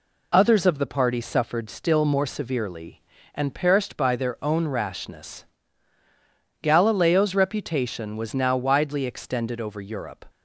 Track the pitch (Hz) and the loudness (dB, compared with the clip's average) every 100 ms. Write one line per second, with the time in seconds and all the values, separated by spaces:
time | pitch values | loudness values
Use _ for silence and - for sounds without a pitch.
0 | _ _ _ 175 202 214 185 143 143 139 | _ _ _ 4 6 6 4 2 -2 2
1 | 123 120 - 139 117 117 113 - 170 156 | 0 0 0 -2 0 -4 -6 -6 0 2
2 | 151 143 143 - 127 123 104 82 82 80 | 2 0 -2 -4 -4 -2 -2 -6 -12 -14
3 | _ _ - - 143 - 180 196 - - | _ _ -14 -4 -4 0 2 2 0 -2
4 | 131 123 127 - 147 160 160 127 101 92 | -2 0 -2 -2 -2 0 0 -2 -4 -6
5 | - 80 - - - _ _ _ _ _ | -12 -14 -16 -18 -20 _ _ _ _ _
6 | _ _ _ _ _ _ 151 160 208 208 | _ _ _ _ _ _ 4 4 4 4
7 | 170 180 202 190 190 214 - 156 123 - | 4 4 2 0 0 -2 -2 -2 -2 -4
8 | 107 107 113 135 131 127 127 143 151 143 | -6 -6 -4 0 0 0 2 2 2 -2
9 | 127 - - 123 117 113 110 101 98 107 | -4 -6 -6 -4 -2 -4 -6 -8 -8 -8
10 | 80 - - _ | -8 -14 -20 _